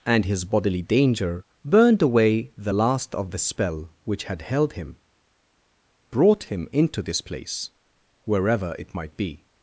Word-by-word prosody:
And 115 -4 +3
his 95 -2 -2
bodily 100 -2 0
danger 100 -4 +1 0.2
burned 215 +4 +6
away 115 -3 +3
the 100 -1 -3
last 130 +6 0
of 100 -2 -5
the - - -8
spell 80 +1 -2
which 100 -2 -4
had 95 -5 -8
held 145 - -1
him, 80 -6 -11 1.1
brought 205 - +4
him 90 -6 -7
into 155 +3 +1
this - - -2
place, - - -7 0.5
wherever 100 -3 0
it - - -14
might - - -9
be. - - -7
110 Hz, 150 wpm, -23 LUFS, 95-135 Hz, 1.1 s, burned